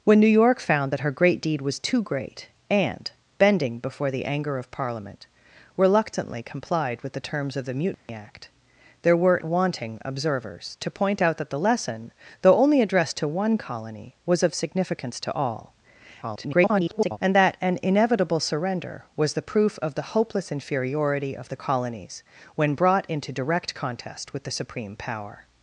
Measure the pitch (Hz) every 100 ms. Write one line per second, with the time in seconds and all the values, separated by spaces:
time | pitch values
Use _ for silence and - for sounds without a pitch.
0 | - 214 220 214 233 247 - 147 139 143
1 | 147 135 180 120 160 151 135 - - 247
2 | 196 139 107 - - _ _ 202 151 85
3 | - _ _ _ 202 196 131 117 127 -
4 | 143 131 - 143 151 135 123 - 127 117
5 | 98 92 - _ _ - - - 185 208
6 | 214 - 107 117 - - - 170 135 120
7 | 135 135 - 151 139 135 131 127 185 -
8 | - 110 104 - - _ _ _ - _
9 | 170 170 180 180 160 175 185 - 113 110
10 | - 135 156 135 113 87 - - 170 -
11 | 196 202 170 156 147 139 202 240 - 113
12 | 117 _ - - 185 185 277 294 208 190
13 | 165 - 151 165 214 220 - 120 110 107
14 | 120 _ - 175 170 - 160 185 180 170
15 | 127 - - - 131 107 - _ _ _
16 | - - 113 107 143 175 202 202 170 -
17 | 196 107 190 190 190 - 185 180 190 196
18 | 226 220 170 160 - 151 185 180 - -
19 | - - 151 147 - 220 214 - 156 147
20 | - 220 226 202 - 147 - 139 127 151
21 | 147 143 139 - 127 135 - 131 123 113
22 | 87 - _ - - - 147 139 180 190
23 | - 151 - 135 131 170 - - 131 120
24 | - - - 139 - - 131 - 104 104
25 | - 110 104 - _ _